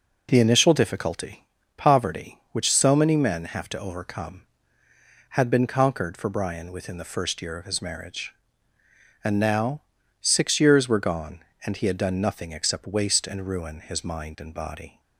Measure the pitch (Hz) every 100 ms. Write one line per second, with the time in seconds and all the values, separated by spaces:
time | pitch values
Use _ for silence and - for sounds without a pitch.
0 | _ _ - 127 113 120 170 143 113 98
1 | 85 82 73 - _ _ _ - 147 135
2 | 104 80 - - _ 120 - - 139 143
3 | 156 156 127 85 82 - - - 98 87
4 | 85 - 85 92 _ _ _ _ _ _
5 | _ _ _ - 123 123 123 131 135 -
6 | 87 90 107 101 92 85 85 90 - 87
7 | 80 - 87 - 85 82 95 - 90 82
8 | 85 - - _ _ _ _ _ _ _
9 | _ _ 107 104 107 107 117 147 _ _
10 | _ _ - - 156 - 151 143 123 107
11 | 98 82 78 80 _ _ - 98 101 92
12 | 98 92 101 - 85 78 - 90 - 104
13 | 104 - - 98 95 92 80 80 - 82
14 | 90 80 78 78 80 82 78 76 82 _
15 | _